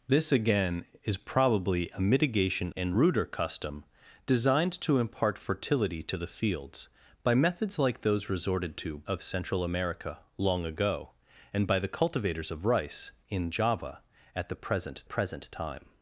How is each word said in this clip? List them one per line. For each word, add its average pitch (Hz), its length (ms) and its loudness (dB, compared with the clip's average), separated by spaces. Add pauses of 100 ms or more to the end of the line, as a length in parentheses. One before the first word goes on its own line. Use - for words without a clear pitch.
This 147 240 2
again 101 540 2 (180)
is 104 140 0
probably 98 720 2
a - 120 -6
mitigation 101 760 2
and 92 220 0
ruder 123 300 4
custom 76 580 -6 (400)
designed 135 560 2
to 139 180 2
impart 110 400 0
fertility 95 680 0
to - 140 -4
the 85 80 -4
fields 78 600 -4 (340)
by 120 120 2
methods 175 440 2
like 131 220 2
those 104 300 2
resorted 90 480 0
to 76 280 -6
of - 160 -2
Central 92 420 -2
America 87 560 -4 (180)
long 92 280 2
ago 80 460 -2 (420)
and 101 140 2
by 98 120 4
the 95 80 -2
cultivators 98 640 -2
of 82 140 -6
rice 104 460 0 (180)
in 90 200 -2
Java 101 520 -2 (340)
at 87 140 -4
the 92 60 -4
present - 480 -4
present - 460 -4
time. 73 380 -8 (140)